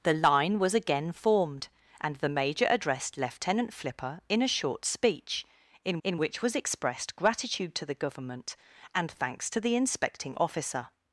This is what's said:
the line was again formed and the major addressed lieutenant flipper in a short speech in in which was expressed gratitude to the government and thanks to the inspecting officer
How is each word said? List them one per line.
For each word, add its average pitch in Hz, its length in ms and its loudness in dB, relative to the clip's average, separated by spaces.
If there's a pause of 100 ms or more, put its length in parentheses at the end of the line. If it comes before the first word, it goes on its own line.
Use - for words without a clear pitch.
the 165 100 4
line 160 440 4
was 190 160 4
again 160 380 0
formed 170 560 2 (320)
and 151 180 -4
the 151 120 -2
major 143 400 0
addressed 160 480 0
lieutenant 196 560 -2
flipper 139 560 -8
in 214 120 4
a 262 60 2
short - 360 -2
speech - 640 0 (400)
in 180 200 -2
in 185 140 0
which 156 240 -2
was 233 140 0
expressed - 600 -4
gratitude 202 600 0
to - 100 -6
the 143 100 -6
government 127 600 -8 (380)
and 170 180 -2
thanks - 400 -4
to 226 100 0
the 233 140 2
inspecting 240 640 -2
officer 139 520 -2 (240)